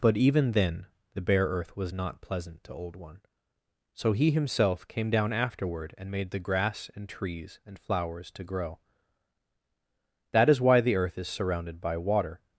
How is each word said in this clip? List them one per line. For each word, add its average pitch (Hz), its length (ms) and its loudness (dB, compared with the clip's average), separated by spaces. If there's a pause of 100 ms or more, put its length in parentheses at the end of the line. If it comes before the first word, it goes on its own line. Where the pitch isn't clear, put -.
But 110 160 4
even 135 340 4
then 90 360 0 (260)
the 95 80 -6
bare 95 240 4
earth 90 320 -4
was 92 160 -4
not 92 300 -6
pleasant 85 420 -8
to - 100 -16
Old 87 220 -10
One, 87 260 -16 (720)
so 110 200 0
he 147 180 2
himself 123 560 0
came 110 220 -4
down 110 240 0
afterward 90 640 -4
and 95 120 -10
made 98 220 -4
the 98 80 -4
grass 95 560 -2
and 104 120 -12
trees 85 580 -8
and 98 120 -16
flowers 87 540 -4
to 95 140 -12
grow. 85 340 -6 (1500)
That 117 160 6
is 135 140 6
why 127 180 8
the 117 160 2
earth 92 220 0
is 92 100 -8
surrounded 85 540 -4
by 82 160 -2
water. 87 420 0 (180)